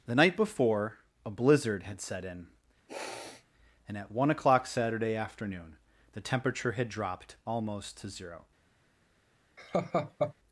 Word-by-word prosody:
The 120 - -3
night 165 +6 +8
before 115 - +2 0.3
a - - -5
blizzard 115 -3 +4
had 100 -2 -11
set 95 -1 -6
in, 90 -2 -11 1.4
and 105 0 -8
at 100 +1 -11
one 135 +7 +3
o'clock 130 -4 +5
Saturday 115 -2 0
afternoon 95 -7 -7 0.3
the - - -11
temperature 130 -1 -1
had 125 -3 -2
dropped 100 -4 -6
almost 105 -3 -5
to 100 - -10
zero. 95 -4 -13
110 Hz, 120 wpm, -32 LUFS, 100-130 Hz, 1.4 s, night